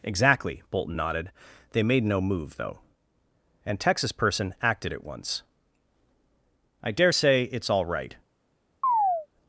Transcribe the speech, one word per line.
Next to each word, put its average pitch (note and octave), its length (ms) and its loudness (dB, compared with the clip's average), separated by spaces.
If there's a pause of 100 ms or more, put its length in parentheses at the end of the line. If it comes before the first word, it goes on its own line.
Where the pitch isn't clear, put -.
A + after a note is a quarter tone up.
"Exactly," A2+ 680 2
Bolton E2+ 260 -2
nodded. D#2+ 360 -4 (400)
"They A2+ 120 2
made B2 200 4
no G2+ 180 2
move, F2+ 360 -2
though. G#1+ 220 -8 (840)
And G#2 160 -4
Texas - 320 0
person G2 500 -2
acted G#2 300 -2
at - 120 -10
once: - 380 -10 (1400)
I A#2 80 -4
dare E3+ 220 4
say C3+ 340 4
it's B2 260 -8
all F#2+ 160 2
right. D2 300 -6 (1300)